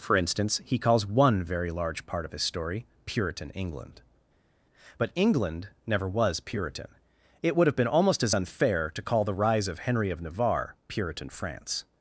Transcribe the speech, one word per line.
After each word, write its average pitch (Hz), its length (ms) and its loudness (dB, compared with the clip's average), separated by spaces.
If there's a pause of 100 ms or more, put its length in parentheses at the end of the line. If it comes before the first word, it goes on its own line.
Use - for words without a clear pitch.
For 104 160 4
instance, 101 480 0
he 123 140 0
calls 117 260 4
one 107 380 4
very 87 260 -2
large 82 380 -4
part 85 180 -4
of 78 60 -10
his 80 100 -8
story 90 460 -4 (180)
"Puritan 85 460 -4
England." 87 500 -8 (960)
But 117 160 -2
England 104 540 2 (180)
never 98 220 0
was 98 320 2
Puritan. 82 480 -6 (520)
It 160 140 0
would 170 140 6
have 127 80 0
been 120 100 4
almost 185 380 4
as 107 100 2
unfair 92 600 0
to - 100 -8
call 110 240 2
the 101 80 -2
rise 104 340 2
of 82 120 -8
Henry 113 300 0
of 82 120 -4
Navarre 85 520 -2 (140)
"Puritan 82 400 -6
France." - 560 -8 (160)